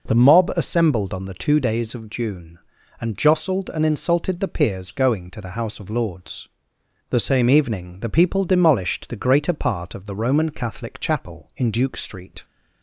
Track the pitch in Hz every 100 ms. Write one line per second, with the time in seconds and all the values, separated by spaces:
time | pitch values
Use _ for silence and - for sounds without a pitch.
0 | - 117 127 170 170 - - 170 165 120
1 | 98 95 95 95 - 151 135 113 113 120
2 | 110 - 113 92 82 82 _ _ _ -
3 | 117 101 147 156 - 190 185 156 156 151
4 | - 170 - 175 185 - 127 95 92 -
5 | 131 101 87 - 92 98 113 - 95 113
6 | 113 87 - - - _ _ _ _ _
7 | _ 123 - 131 120 147 131 98 90 90
8 | 113 160 175 196 185 180 170 113 92 -
9 | - 107 123 143 165 160 131 92 90 101
10 | 101 98 117 143 160 - 117 - 120 -
11 | - 156 92 - - - 123 107 131 -
12 | - 98 92 - - _ _ _